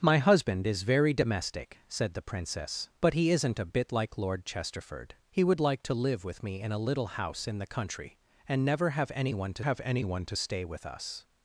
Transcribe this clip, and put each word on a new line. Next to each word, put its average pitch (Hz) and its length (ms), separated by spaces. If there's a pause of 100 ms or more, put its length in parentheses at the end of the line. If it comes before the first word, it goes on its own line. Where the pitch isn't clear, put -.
"My 160 140
husband 131 480
is 101 160
very 139 320
domestic," 110 640 (100)
said 98 280
the - 80
Princess. - 680 (120)
"But 165 120
he 160 160
isn't 156 300
a 95 80
bit 123 260
like 110 240
Lord 95 300
Chesterford. - 720 (140)
He 185 140
would 180 160
like 143 220
to - 120
live 120 300
with 90 180
me 95 200
in 110 100
a 104 60
little 120 400
house 90 280
in 107 120
the 98 100
country, - 500 (300)
and 135 160
never 151 280
have 139 220
anyone 110 380
to 113 120
have 123 240
anyone 101 400
to 104 120
stay 95 280
with 82 220
us. - 400 (200)